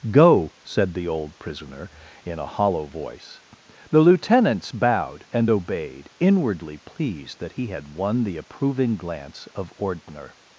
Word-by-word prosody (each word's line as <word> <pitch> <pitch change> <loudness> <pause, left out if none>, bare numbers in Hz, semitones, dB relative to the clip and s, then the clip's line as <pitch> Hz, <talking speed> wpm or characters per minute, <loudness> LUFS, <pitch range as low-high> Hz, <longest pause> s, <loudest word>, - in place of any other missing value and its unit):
Go!" 140 - +7
said 95 -4 -1
the 90 -1 -6
old 75 -2 -6
prisoner, - - -12 0.3
in 85 -2 -8
a - - -7
hollow 95 -7 -1
voice. 70 - -13 0.5
The 155 - +7
lieutenants 180 - +5
bowed - - 0
and 115 -1 +2
obeyed, 85 -9 -3
inwardly 110 - +1
pleased 95 - -8
that - - -10
he 125 -2 -5
had 75 -7 -10
won 100 +10 -1
the 95 -6 -5
approving 130 - -2
glance 85 -6 -11
of - - -9
Ordener. 85 -6 -8
95 Hz, 140 wpm, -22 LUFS, 80-130 Hz, 0.5 s, Go